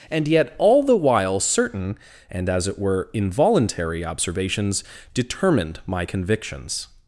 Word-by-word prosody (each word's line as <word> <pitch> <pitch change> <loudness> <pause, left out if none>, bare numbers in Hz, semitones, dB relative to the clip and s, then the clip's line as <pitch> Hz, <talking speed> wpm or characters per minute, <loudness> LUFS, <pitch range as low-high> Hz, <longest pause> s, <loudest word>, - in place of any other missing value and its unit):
And 155 -1 -1
yet 155 -1 +3
all 240 +10 +6
the 260 -3 +5
while 115 - +2
certain, 100 - 0 0.3
and 90 +1 -5
as 90 +1 0
it 100 - -6
were, 95 -2 -1
involuntary 85 -4 +1
observations 95 +4 -2 0.3
determined 125 - 0
my 90 -2 -4
convictions. 95 - -4
100 Hz, 125 wpm, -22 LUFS, 90-130 Hz, 0.3 s, all